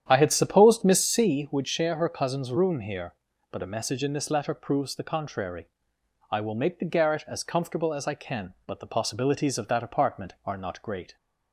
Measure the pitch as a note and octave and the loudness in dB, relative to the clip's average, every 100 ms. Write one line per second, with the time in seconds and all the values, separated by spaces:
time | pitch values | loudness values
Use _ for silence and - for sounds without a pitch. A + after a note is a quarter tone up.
0 | - C3 D3+ - D#3 F#3+ A3 G#3+ F#3 F#3 | 4 6 6 4 4 10 8 8 4 4
1 | - - A3 C#3 C#3+ C#3 C3 - E3 D#3+ | 2 2 2 2 -2 -4 -2 -2 -2 0
2 | E3 - C3+ C#3 B2 B2+ F#3 D3+ G#2 F#2 | -2 -2 -4 -2 -2 2 2 0 -4 -6
3 | F2 _ _ _ _ G2+ F2+ G#2+ A2+ C3+ | -8 _ _ _ _ -8 -6 -4 -4 -2
4 | C#3+ C#3+ - D3+ C#3+ D3+ - C#3+ C3+ - | -2 -4 -2 -2 -2 -8 0 0 0 -8
5 | - D#3+ D3+ - F#2 F2 - _ _ _ | -6 -6 -4 -6 -6 -8 -14 _ _ _
6 | _ _ _ G#2+ G#2+ A2 D#3+ - E3+ F3 | _ _ _ -4 -2 -2 -2 -2 -2 2
7 | D#3 D3+ - - - E3+ E3+ E3+ E3 C#3+ | 2 0 -6 -10 -4 -4 -2 -4 -2 -2
8 | C#3+ D3 - A#2+ F#2 - - G2 G#2+ A2+ | -6 -8 -6 -6 -6 -14 -12 -10 -4 -4
9 | - A2 C3+ C#3+ D3 B2+ G#2 A#2+ A2+ - | -4 -2 0 2 0 -2 -2 -4 -2 0
10 | C3+ - F#2 - - G2 F#2 - - F#2+ | 0 0 -14 -10 -8 -6 -8 -8 -8 -8
11 | F2+ - _ _ _ | -8 -20 _ _ _